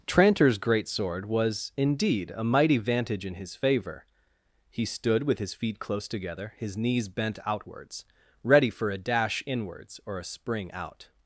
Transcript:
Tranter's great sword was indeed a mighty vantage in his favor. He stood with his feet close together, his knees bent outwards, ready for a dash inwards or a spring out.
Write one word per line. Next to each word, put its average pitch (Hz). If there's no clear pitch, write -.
Tranter's 175
great 110
sword 95
was 110
indeed 139
a 110
mighty 135
vantage 113
in 92
his 92
favor. 104
He 117
stood 113
with 143
his 101
feet 110
close 104
together, 92
his 101
knees 120
bent 107
outwards, -
ready 135
for 107
a 98
dash 113
inwards 107
or 101
a 90
spring 107
out. -